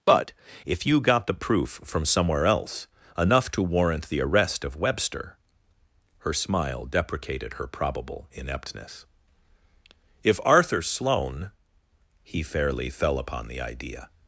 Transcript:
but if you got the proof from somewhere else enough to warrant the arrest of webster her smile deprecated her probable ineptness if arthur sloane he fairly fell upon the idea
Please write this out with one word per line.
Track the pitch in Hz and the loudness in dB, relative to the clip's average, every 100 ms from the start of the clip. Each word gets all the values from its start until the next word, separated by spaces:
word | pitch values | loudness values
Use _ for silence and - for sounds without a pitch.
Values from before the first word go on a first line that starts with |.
but | - 117 - - - - | 6 4 4 -14 -20 -14
if | - 85 139 | -6 -2 2
you | 147 | 4
got | 127 120 - | 4 2 2
the | |
proof | 90 - 104 - - | -6 0 0 0 -6
from | - 85 | -4 -2
somewhere | 78 95 87 73 85 | 2 2 2 2 2
else | 104 - - - _ - - | 2 -2 -12 -12 _ -12 0
enough | 87 127 - | 4 4 2
to | - | -2
warrant | 92 87 87 78 - | 0 2 2 0 -2
the | 71 | -2
arrest | 67 98 95 - | 2 2 2 -2
of | 69 76 | -6 -2
webster | 110 131 - - - - _ _ _ _ _ _ _ _ | -2 -2 -4 -6 -12 -18 _ _ _ _ _ _ _ _
her | 78 | 0
smile | 76 - 95 71 62 | 0 2 2 0 -4
deprecated | 62 87 - 73 - 65 57 | 0 0 0 -6 -6 -6 -6
her | - 62 | -8 -10
probable | - 69 67 - - - | -2 -2 -2 -8 -12 -12
ineptness | - 64 67 - 50 - - - _ _ _ _ _ _ _ _ _ _ _ | -12 -8 -8 -8 -14 -16 -18 -20 _ _ _ _ _ _ _ _ _ _ _
if | 110 104 | 2 4
arthur | 127 160 170 92 | 6 6 6 -2
sloane | - - 127 120 65 67 95 _ _ _ _ _ _ _ | -2 -2 0 0 0 -6 -10 _ _ _ _ _ _ _
he | - 85 | -8 -6
fairly | 78 78 71 64 62 | -4 -2 -2 -2 -6
fell | - 80 67 | -2 0 0
upon | 65 62 57 | -4 -8 -8
the | 64 | -10
idea | 60 58 69 60 - _ | -10 -8 -12 -12 -18 _